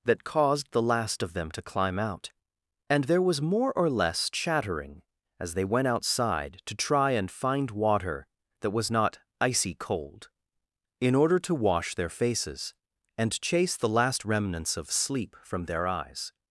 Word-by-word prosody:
That - - +2
caused 145 -2 +2
the 115 - +2
last 115 -1 +1
of 85 - -4
them 80 -2 -5
to - - -8
climb 95 0 -2
out, 105 -5 -5 0.6
and 145 0 +4
there 170 +4 +4
was 180 -5 +2
more 215 - +2
or 175 -2 +3
less 105 - +1
chattering 70 -1 -2 0.4
as 90 -2 -6
they 95 +1 -1
went 120 +6 +2
outside 95 - 0
to 105 - -7
try 140 +4 +3
and 105 -7 0
find 135 +2 -1
water 105 -3 0 0.3
that 105 - -1
was 115 0 0
not 110 -2 +2 0.2
icy 120 -7 +3
cold, 70 0 -7 0.7
in 125 +1 +3
order 160 +6 +6
to 180 -1 -1
wash 95 - +1
their 90 -2 -3
faces, 120 +4 -2 0.4
and 115 -2 0
chase 175 +1 +2
the - - 0
last 120 +2 +2
remnants 100 -7 -1
of - - -8
sleep - - 0
from 90 -1 -6
their 85 +1 -2
eyes. 90 -1 -5
115 Hz, 165 wpm, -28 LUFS, 95-140 Hz, 0.7 s, order